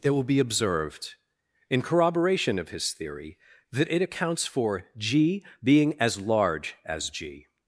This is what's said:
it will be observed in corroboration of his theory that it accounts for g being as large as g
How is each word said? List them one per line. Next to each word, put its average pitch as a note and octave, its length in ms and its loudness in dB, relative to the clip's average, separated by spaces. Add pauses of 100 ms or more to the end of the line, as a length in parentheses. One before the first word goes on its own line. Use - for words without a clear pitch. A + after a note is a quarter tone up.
it C#3+ 80 4
will C#3 120 2
be C3+ 160 4
observed G#2 760 -2 (540)
in C3 120 2
corroboration E3+ 760 2
of E2+ 120 -6
his - 220 -6
theory D2+ 460 -12 (340)
that C#3 180 -2
it F3 120 -2
accounts E3+ 460 -4
for A2 380 -2 (120)
g D3+ 480 0 (160)
being C#3+ 380 4
as G#2 200 0
large F#2+ 640 0
as D#2+ 260 -6
g C#2+ 380 -14 (180)